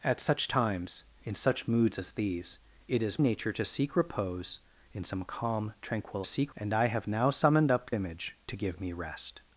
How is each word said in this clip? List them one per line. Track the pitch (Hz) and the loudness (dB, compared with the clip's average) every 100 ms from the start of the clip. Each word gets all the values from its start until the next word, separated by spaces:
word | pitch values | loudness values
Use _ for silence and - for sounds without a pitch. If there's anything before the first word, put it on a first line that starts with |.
At | 147 123 | 0 0
such | - 143 - | 2 2 2
times | 135 113 92 92 - - - | 2 2 0 -4 -8 -12 -14
in | - | -6
such | 101 135 127 - | 0 2 0 2
moods | 117 113 95 | 4 4 2
as | 92 | -6
these | - 104 87 - - - - - | -2 -2 -2 -6 -10 -14 -20 -2
it | 123 | 0
is | 107 - | 0 2
nature | 139 107 113 | 2 2 -2
to | 104 | -2
seek | 104 - 143 175 | -2 0 0 2
repose | 165 - 95 90 92 - _ _ - | 0 -2 -2 -2 -6 -6 _ _ -12
in | 104 | -6
some | 92 95 | -4 -4
calm | 92 - 117 110 107 - | -6 -4 -2 -2 -2 -8
tranquil | - 113 - 98 | -6 -6 -4 -4
seek, | 95 - 143 - | -2 -2 -2 -4
and | 107 | 0
I | 107 120 | 2 2
have | 110 104 | 0 -2
now | 107 131 | 2 2
summoned | 135 147 156 151 | 4 6 6 6
up | 123 - | 2 2
image | 110 95 82 - - - | -2 -2 -4 -10 -10 -12
to | 98 | -4
give | 101 85 | -4 -2
me | 92 | -6
rest. | 85 80 78 - - _ | -4 -8 -8 -10 -12 _